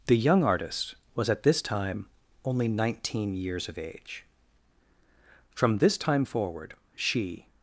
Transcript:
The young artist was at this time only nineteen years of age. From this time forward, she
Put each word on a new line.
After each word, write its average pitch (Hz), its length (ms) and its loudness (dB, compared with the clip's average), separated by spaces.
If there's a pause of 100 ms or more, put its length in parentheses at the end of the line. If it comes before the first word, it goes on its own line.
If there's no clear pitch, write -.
The 123 100 6
young 156 260 4
artist 87 520 -2 (180)
was 113 160 -2
at 107 140 0
this 160 180 4
time 98 460 -4 (360)
only 127 240 0
nineteen 110 680 -2
years 92 340 -4
of 78 80 -12
age. - 480 -12 (1300)
From 113 260 2
this 175 180 4
time 143 300 0
forward, 87 520 -4 (200)
she - 540 -4 (140)